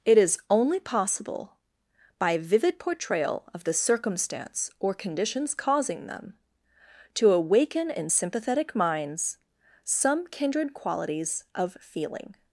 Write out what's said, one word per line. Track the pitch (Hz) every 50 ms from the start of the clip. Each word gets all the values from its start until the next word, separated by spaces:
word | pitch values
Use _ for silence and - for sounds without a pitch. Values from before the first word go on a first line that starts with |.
| _
It | 226 226
is | 220 196 170 - - _ _
only | 208 220 240 277 349 381
possible, | _ - 254 214 190 196 - - 208 - - - - - _ _ _ _ _ _ _ _ _ _ _ _ _
by | _ 190 170 170
vivid | 165 160 165 196 226 330 359 349 _
portrayal | - 349 339 - - - 208 165 143 - - - _ - -
of | 170 -
the | 165 160
circumstance | - - - 233 233 - 220 180 175 - - 147 131 - - - - - - _ _
or | - 196 190
conditions | - - 190 156 156 202 214 - 262 294 285 -
causing | - - 277 277 294 269 - 170 - -
them, | - - - - 196 - _ _ _ _ _ _ _ _ _ - _ - - - _ _
to | - 240 208
awaken | 185 175 165 160 196 233 302 294 - 320 330 330
in | - - 156
sympathetic | 165 - - 185 175 - - - - 247 285 311 - -
minds | 226 175 170 160 156 147 143 151 165 - - - _ _ _ _ _ _ _ _ _ _
some | - - - - 269 285 330 349
kindred | - - - 294 277 277 302 311 285 -
qualities | - - 175 165 170 165 151 151 156 160 160 - - - _ _
of | - 180 180 - -
feeling. | - - - 165 151 - - - - - 202 _ _ _